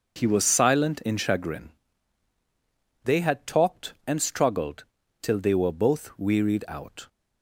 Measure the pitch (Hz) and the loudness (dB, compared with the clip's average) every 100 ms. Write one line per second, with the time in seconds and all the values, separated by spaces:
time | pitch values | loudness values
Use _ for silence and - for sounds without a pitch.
0 | _ - 113 104 - - 123 139 151 151 | _ -4 0 2 2 4 4 4 2 -2
1 | 110 107 - 95 87 78 - _ _ _ | -4 -2 0 -2 -2 -8 -12 _ _ _
2 | _ _ _ _ _ _ _ _ _ _ | _ _ _ _ _ _ _ _ _ _
3 | 123 160 170 143 - 156 175 _ - - | 0 2 2 -2 0 2 2 _ -18 -12
4 | - 151 - - 135 95 76 - - _ | -6 -4 -4 0 0 0 -6 -10 -20 _
5 | _ _ - 107 101 98 90 80 113 151 | _ _ -4 0 2 2 0 2 0 0
6 | - - 98 104 104 104 - - - - | -6 -6 -2 0 0 -2 -4 -12 -14 -18
7 | - _ _ _ | -20 _ _ _